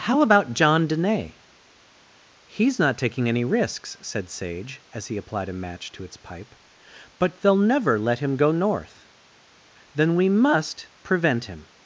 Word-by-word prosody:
"How 270 +7 +4
about 205 - +4
John 155 +4 +4
Dene?" 170 +8 -2 1.1
"He's 250 +4 -1
not 135 -6 +2
taking 120 0 -2
any 120 +1 0
risks," 125 - -2
said 90 -3 -7
Sage, 95 +9 -9
as 110 -3 -9
he 110 - -7
applied 100 -1 -7
a 95 - -8
match 90 -1 -10
to - - -14
its - - -15
pipe. - - -17 0.6
"But 180 0 -1
they'll 200 -1 +5
never 205 - +2
let 120 +3 0
him 140 0 -2
go 145 +3 +3
north." 190 +6 -3 0.9
"Then 155 +3 +2
we 185 +2 +3
must 195 - +1
prevent 165 -11 +1
him." 85 -7 -15
150 Hz, 155 wpm, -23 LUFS, 115-190 Hz, 1.1 s, they'll